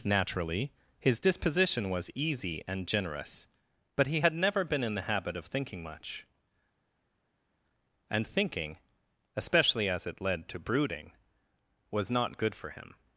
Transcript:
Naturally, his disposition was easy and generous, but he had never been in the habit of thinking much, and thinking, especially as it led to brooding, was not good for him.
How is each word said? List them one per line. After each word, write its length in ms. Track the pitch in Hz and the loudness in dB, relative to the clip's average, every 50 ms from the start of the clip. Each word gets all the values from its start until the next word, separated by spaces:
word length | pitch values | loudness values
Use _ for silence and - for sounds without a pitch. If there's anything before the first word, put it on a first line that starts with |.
| - | 4
Naturally, 680 | 98 104 98 92 - - 90 85 82 82 95 127 143 _ _ _ _ _ _ | 4 4 4 4 2 0 -2 -2 0 0 0 -2 -2 _ _ _ _ _ _
his 200 | - 139 117 - | 2 4 4 6
disposition 680 | - 190 - - - 170 139 180 190 - - 120 101 95 | 4 2 2 4 0 0 2 2 2 2 2 -2 0 0
was 220 | 92 90 87 - - | 0 -2 -2 -4 -6
easy 500 | 127 143 160 147 120 - 87 82 - - | -4 -2 -2 -2 -2 -2 -4 -4 -6 -6
and 200 | - 92 95 92 | -4 -4 -4 -2
generous, 600 | - - 104 95 85 73 73 - - - - - _ _ _ _ _ _ _ _ _ _ | 0 0 0 0 -2 -4 -4 -6 -6 -10 -10 -12 _ _ _ _ _ _ _ _ _ _
but 120 | - 135 | 0 0
he 140 | 131 160 160 | 2 2 2
had 140 | 147 170 | 2 2
never 320 | 156 165 185 202 202 202 180 | 2 4 0 2 2 0 0
been 200 | 151 156 139 123 | 2 0 0 2
in 100 | 110 107 | 0 0
the 80 | 98 | -2
habit 340 | 90 - 107 98 87 90 85 | 0 0 0 0 0 -2 -4
of 100 | 95 - | -4 -6
thinking 360 | - - 135 139 - 107 87 | -4 -2 -2 -2 -2 -6 -8
much, 440 | 82 80 76 - - - - - - _ _ _ _ _ _ _ _ _ _ _ _ _ _ _ _ _ _ _ _ _ _ _ _ _ _ _ _ _ _ _ _ _ _ _ _ _ | -8 -8 -10 -10 -12 -12 -12 -12 -14 _ _ _ _ _ _ _ _ _ _ _ _ _ _ _ _ _ _ _ _ _ _ _ _ _ _ _ _ _ _ _ _ _ _ _ _ _
and 180 | 107 107 110 | 0 0 0
thinking, 500 | - - 190 208 170 - 95 80 76 78 - _ _ _ _ _ _ _ _ _ _ _ | 2 0 0 0 2 -2 -4 -6 -6 -8 -14 _ _ _ _ _ _ _ _ _ _ _
especially 540 | 107 - - - 170 151 - - 117 104 95 | -4 0 4 4 6 4 4 4 2 2 2
as 180 | 90 85 - | 2 0 -2
it 140 | 90 82 - | -4 -6 -2
led 280 | 95 95 92 80 80 - | 0 0 0 0 -2 -8
to 100 | - 113 | -10 -8
brooding, 540 | 87 - 113 139 151 131 82 76 73 - - _ _ _ _ _ _ _ _ _ _ _ _ _ _ _ | -4 0 0 0 0 0 -4 -8 -10 -16 -20 _ _ _ _ _ _ _ _ _ _ _ _ _ _ _
was 200 | - 104 95 - | 0 0 0 2
not 260 | 120 123 120 - - | 2 2 2 0 -2
good 180 | - 110 110 101 | -2 -2 -2 -2
for 160 | - - 78 | -4 -12 -12
him. 240 | - 82 80 - - _ _ _ _ | -12 -12 -16 -16 -20 _ _ _ _